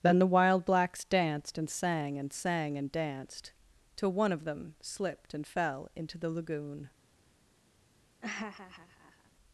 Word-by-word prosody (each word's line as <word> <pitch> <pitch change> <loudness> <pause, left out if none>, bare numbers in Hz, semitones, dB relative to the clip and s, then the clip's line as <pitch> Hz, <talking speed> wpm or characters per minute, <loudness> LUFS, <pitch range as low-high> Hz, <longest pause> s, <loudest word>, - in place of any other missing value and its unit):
Then 175 0 +8
the 185 +1 +8
wild 185 0 +7
blacks 180 -1 +3
danced 160 -5 +1
and 155 -1 -3
sang 155 -6 -1
and 140 0 -7
sang 155 -1 -1
and 140 -1 -5
danced, 145 -4 -5 0.4
till 200 -2 +1
one 210 +2 +3
of 160 -3 -3
them 155 +1 -7
slipped 185 -7 -6
and 150 0 -6
fell 150 -2 -2
into 165 +1 -9
the 165 -1 -3
lagoon. 150 -4 -6
160 Hz, 130 wpm, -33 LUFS, 145-180 Hz, 0.4 s, Then